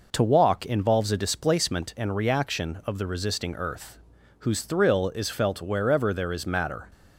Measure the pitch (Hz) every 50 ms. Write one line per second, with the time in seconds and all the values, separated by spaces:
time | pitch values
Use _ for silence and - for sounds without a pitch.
0 | _ _ - - 120 107 135 170 175 101 92 - - - 123 104 95 113 110 113
1 | 107 104 107 92 98 - - - - 156 165 170 - - 95 90 85 - - -
2 | 117 101 98 101 110 117 127 143 139 - - - 85 82 85 95 - - 104 98
3 | 101 90 92 87 95 104 95 - - 87 85 - 90 82 69 - - - - -
4 | - - - _ - - _ _ - 120 107 - - - 160 180 202 170 107 95
5 | 92 92 - 110 117 - - - 110 98 95 - 85 90 104 101 101 120 147 147
6 | 123 104 95 92 92 87 87 85 - 92 90 90 85 73 69 57 - - - _
7 | - - _